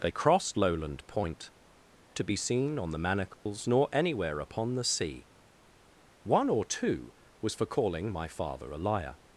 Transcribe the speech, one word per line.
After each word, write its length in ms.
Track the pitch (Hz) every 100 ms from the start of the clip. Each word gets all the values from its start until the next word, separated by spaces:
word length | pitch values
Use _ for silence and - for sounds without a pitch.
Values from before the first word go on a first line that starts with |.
They 100 | 87
crossed 460 | - 147 180 -
Lowland 480 | - 98 85 78 71 -
Point; 420 | 107 92 - - - - - - - - -
to 80 |
be 120 | 92 101
seen 440 | - 123 139 151
on 100 | 85
the 80 | 78
Manacles 680 | 85 98 95 - 107 104 -
nor 200 | 123 143
anywhere 460 | 135 175 123 82 73
upon 340 | 73 - 117
the 100 | 127
sea. 440 | 120 - 85 64 - - - - - - - - - -
One 260 | 98 170 277
or 160 | 127 95
two 480 | - 233 82 58 - - -
was 140 | 110
for 140 | - 110
calling 440 | - 104 82 107
my 160 | 90 80
father 440 | - 80 65 64
a 80 | 73
liar. 380 | 98 107 71 - -